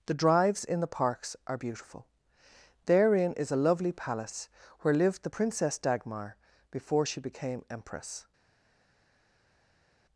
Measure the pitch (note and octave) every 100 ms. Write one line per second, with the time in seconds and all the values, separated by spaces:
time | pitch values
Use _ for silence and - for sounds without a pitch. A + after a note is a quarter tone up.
0 | - D3 D#3+ E3+ F#3+ G3+ - F3 E3 -
1 | B2+ A#2+ - - - B2+ B2 A2+ - -
2 | - _ _ _ _ - - _ - F3
3 | A3 G3+ F3+ - C#3+ C3+ D3+ F3 F3+ F3+
4 | - A2+ A2 - - _ - - D#3 D3
5 | F#3 F#3+ E3 - A3 - D#3 - C#3 A#2+
6 | A#2+ G#2+ G#2 - _ _ _ C3+ - D3+
7 | D3+ - C3 - C3 B2 - A#2 - D#2
8 | - - _ _ _ _ _ _ _ _
9 | _ _ _ _ _ _ _ _ _ _
10 | _